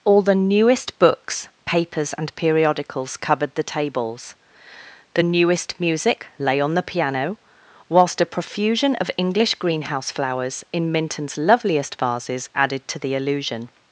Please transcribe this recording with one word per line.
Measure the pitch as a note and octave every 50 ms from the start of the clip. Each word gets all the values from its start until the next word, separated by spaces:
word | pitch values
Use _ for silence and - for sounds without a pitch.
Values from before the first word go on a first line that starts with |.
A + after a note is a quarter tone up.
| _
All | G#3 G3+ G3+ F#3+
the | G3+ F#3+
newest | G3 F#3+ F#3+ G3+ G#3 A3 A#3 B3+ B3+ - - _
books, | _ F#3+ D#3+ - - _ - - - - - _ _ _
papers, | - - E3+ E3+ E3 - D#3+ D3 C#3+ -
and | - D#3+ D3+ _
periodicals | - E3+ D#3+ D#3 D#3+ D#3+ D3+ D3+ C#3+ C#3+ - - C#3 C3 C3 -
covered | - - - D3+ C3+ C#3+ C3+ _
the | - D3+ -
tables, | - D#3 D3+ D3 C3 C3+ A#2 A2+ A2+ B2 - - - _ _ _ _ - - - - - - - - - _ _ _
the | -
newest | E3+ F3 F3 E3+ F3 E3+ F3 E3+ - - - -
music | F3 E3+ D#3+ - - A3+ - - - - _ -
lay | C#3+ C3+ C3 C#3+
on | C#3+ D3+ E3
the | F3+ F3 -
piano, | - F3 D#3 C#3 C3+ C3 C3+ E3 G#3+ _ _ _ _ _ _ - - - - _
whilst | E3 F3+ F3+ E3 - -
a | E3+ - -
profusion | F3+ E3 - - G3+ G#3 G#3+ A3+ A3+ C#4+ C#4 C4
of | - - - -
English | - F3+ F#3 F3+ G3+ A#3 G#3+ -
greenhouse | _ - F3 D#3+ D#3 C#3+ C3 D3+ C3+ C3 -
flowers | - - C#3 C3 B2+ B2+ B2+ C3 - - - _
in | - F3 E3 E3 D#3+
Minton's | D#3+ D#3+ D3+ - - D3 C#3 -
loveliest | D#3 D3 F#3 A3+ A#3+ - G3+ E3 C#3+ C#3 - -
vases | - C3+ B2 A#2+ A#2+ - - B2+ B2+ - - _
added | C#3 C#3 C3 C#3 C3 _
to | - - D3
the | - C3+ C3+
illusion. | C3+ C3+ C#3+ C#3+ C#3+ C#3 - B2 A2+ A#2 B2 _ _ _ _